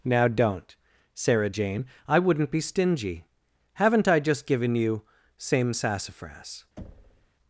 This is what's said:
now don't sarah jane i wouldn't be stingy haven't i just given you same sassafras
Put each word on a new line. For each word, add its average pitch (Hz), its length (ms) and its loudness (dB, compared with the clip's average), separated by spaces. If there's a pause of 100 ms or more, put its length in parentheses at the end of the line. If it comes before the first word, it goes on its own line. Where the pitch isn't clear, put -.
now 120 240 2
don't 110 480 0 (380)
sarah 107 360 0
jane 101 380 -4 (220)
i 151 100 4
wouldn't 156 320 2
be 156 100 -2
stingy 131 640 -2 (500)
haven't 220 340 2
i 165 120 4
just 143 260 -2
given 120 280 0
you 110 280 0 (340)
same 123 380 0
sassafras - 920 -8 (840)